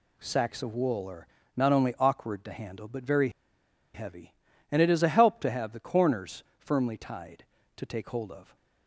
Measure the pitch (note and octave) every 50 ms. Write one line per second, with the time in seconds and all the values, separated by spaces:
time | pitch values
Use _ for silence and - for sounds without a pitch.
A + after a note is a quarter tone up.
0 | _ _ _ _ - - - C#3 A#2+ A#2 - - - A#2 G#2+ A#2+ B2+ C3 A#2+ G#2
1 | F#2 F#2+ F2+ E2+ - _ _ _ _ _ _ B2+ C3 C#3 C#3+ C#3 C3 B2+ A#2+ -
2 | C3 C3+ C3 - - A#2 G#2 G2 _ G#2 E2 - G#2+ F#2+ F#2+ F#2+ G#2 A2 A#2+ C3
3 | B2 B2 D3 C#3+ C#3+ B2 A#2 _ _ _ _ _ _ _ _ _ _ _ - -
4 | A2+ G2 F2 F2 E2+ - _ _ _ _ _ _ _ _ D3 D3+ E3 E3+ F3 D#3
5 | E3+ D#3+ C#3 G#3 A#3 G#3+ - - - C3 A#2 B2+ A2+ G#2+ A2 A#2 - - - F3+
6 | F3+ D#3 B2 G2+ F#2 - - - - _ _ _ _ - D3+ C3+ B2+ A#2 A2 -
7 | - - A#2+ F2+ E2+ E2 - - - _ _ _ _ _ _ - - - - A2+
8 | - - - A#2+ A2 F#2+ - F2 - - - _ _ _ _ _ _